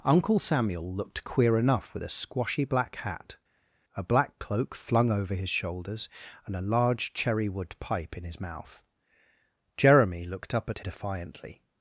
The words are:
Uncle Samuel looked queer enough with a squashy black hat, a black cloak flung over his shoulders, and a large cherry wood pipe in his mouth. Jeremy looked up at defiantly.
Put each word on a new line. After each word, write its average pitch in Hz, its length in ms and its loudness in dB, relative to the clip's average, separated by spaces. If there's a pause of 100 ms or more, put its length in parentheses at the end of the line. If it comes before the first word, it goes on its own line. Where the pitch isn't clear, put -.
Uncle 180 360 4
Samuel 92 560 0
looked - 280 -6
queer 117 360 4
enough 123 340 2
with - 80 -6
a 85 80 -6
squashy - 560 -2
black 127 320 -2
hat, - 400 -8 (580)
a 101 80 -6
black 123 360 2
cloak - 340 -2
flung 117 380 2
over 101 240 0
his 92 160 -4
shoulders, 90 580 -6 (380)
and 95 100 -4
a 92 60 -4
large 120 500 0
cherry 110 340 0
wood 95 320 -4
pipe - 380 -4
in 85 60 -10
his 85 180 -10
mouth. 85 420 -12 (920)
Jeremy 107 480 6
looked 92 300 -6
up 113 160 -4
at 110 120 -6
defiantly. 92 840 -8 (160)